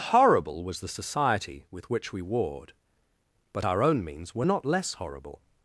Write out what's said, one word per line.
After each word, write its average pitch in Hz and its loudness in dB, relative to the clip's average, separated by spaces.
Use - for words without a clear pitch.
Horrible 95 6
was 90 -8
the 95 -8
society 107 -2
with 90 -14
which - -2
we 95 -6
warred, 87 -4
but 101 -2
our 95 2
own 143 2
means 78 -10
were 120 -2
not 185 0
less 180 -2
horrible. 71 -12